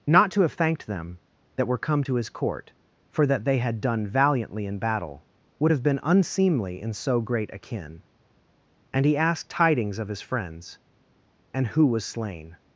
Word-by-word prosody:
Not 180 +6 +7
to 200 - +3
have 165 - +3
thanked 165 -1 0
them 90 -4 -7 0.4
that - - +1
were 125 0 0
come 150 0 0
to 130 -1 -2
his 120 -2 -1
court, - - -5 0.4
for 150 -2 +2
that 135 -5 0
they 135 -1 +3
had 115 -3 -2
done 115 -5 -1
valiantly 120 -4 +1
in 100 0 -6
battle, 100 -10 -4 0.3
would 160 +2 +4
have 150 -6 +2
been 140 -1 +2
unseemly 165 - +2
in 110 +1 -5
so 120 +2 0
great 110 -1 -2
a 100 - -11
kin. 85 - -10 0.9
And 135 +1 +2
he 150 0 +4
asked 165 +1 +1
tidings 130 - +2
of 110 - -4
his 105 -1 -7
friends, 85 -9 -7 0.7
and 130 -2 0
who 155 +6 +4
was 115 -4 0
slain. 85 -8 -8
120 Hz, 185 wpm, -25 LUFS, 105-145 Hz, 0.9 s, Not